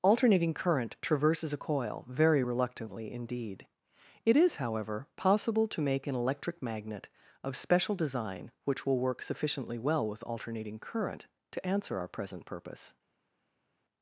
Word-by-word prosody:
Alternating 195 -6 +6
current 140 -10 +1
traverses 155 0 +2
a - - -1
coil 135 -7 -3
very 150 +2 +5
reluctantly 120 -4 -2
indeed. 120 -4 -6 0.6
It 230 +4 +8
is, 345 +2 +6
however, 110 -2 -3
possible 215 +3 +4
to 160 - -3
make 135 -2 +1
an 140 - -2
electric 140 +7 -2
magnet 110 -4 -6 0.3
of 135 -1 -3
special 180 +4 +3
design 125 - -3
which 140 -2 -1
will 135 -2 +3
work 130 0 -1
sufficiently 135 -6 -2
well 145 0 +1
with 105 +1 -6
alternating 110 -2 -6
current 220 - -4 0.3
to - - -6
answer 195 - -1
our 90 -1 -3
present - - -8
purpose. - - -11
135 Hz, 140 wpm, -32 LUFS, 115-165 Hz, 0.6 s, It